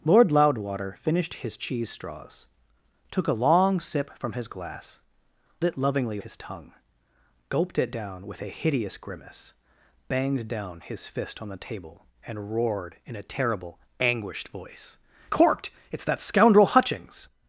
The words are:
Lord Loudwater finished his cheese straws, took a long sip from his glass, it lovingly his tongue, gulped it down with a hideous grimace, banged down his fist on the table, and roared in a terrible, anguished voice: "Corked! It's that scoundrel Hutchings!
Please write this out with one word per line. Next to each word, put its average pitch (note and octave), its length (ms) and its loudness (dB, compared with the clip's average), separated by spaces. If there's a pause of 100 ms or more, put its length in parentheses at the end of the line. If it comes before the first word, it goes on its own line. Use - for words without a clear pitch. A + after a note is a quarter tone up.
Lord F#3+ 280 6
Loudwater G#2 680 2
finished D#3+ 360 0
his - 200 -6
cheese A#2 360 -4
straws, - 560 -12 (640)
took - 160 0
a C#3+ 60 2
long E3+ 460 4
sip - 380 -4
from A2+ 160 -6
his A#2 140 -4
glass, E2+ 500 -10 (640)
it E3+ 140 0
lovingly C3 420 0
his G#2 180 -10
tongue, - 380 -12 (800)
gulped F3 260 0
it A#2+ 140 0
down G2+ 340 -8
with G2+ 160 -10
a G#2+ 80 -6
hideous B2 480 -2
grimace, - 560 -12 (560)
banged C3 400 0
down G2 320 -6
his - 260 -8
fist - 360 -6
on G#2+ 60 -8
the G2 100 -8
table, E2+ 480 -12 (200)
and G#2+ 280 -6
roared G#2 400 0 (100)
in B2+ 100 -10
a - 80 -10
terrible, G2+ 560 -2 (220)
anguished A#2 480 -2
voice: - 480 -12 (300)
"Corked! - 440 2 (200)
It's - 140 -6
that C#3 160 0
scoundrel G3+ 440 8
Hutchings! - 640 2 (200)